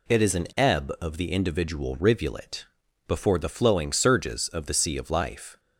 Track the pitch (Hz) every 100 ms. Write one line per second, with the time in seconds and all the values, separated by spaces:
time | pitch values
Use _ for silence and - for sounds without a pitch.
0 | _ 117 104 90 82 - 131 80 69 -
1 | 82 78 85 92 90 78 80 76 65 65
2 | 95 117 71 - - - - _ _ _
3 | - 82 107 87 82 - 117 92 73 -
4 | 127 120 - 57 - 82 76 76 87 65
5 | 64 82 69 - - - _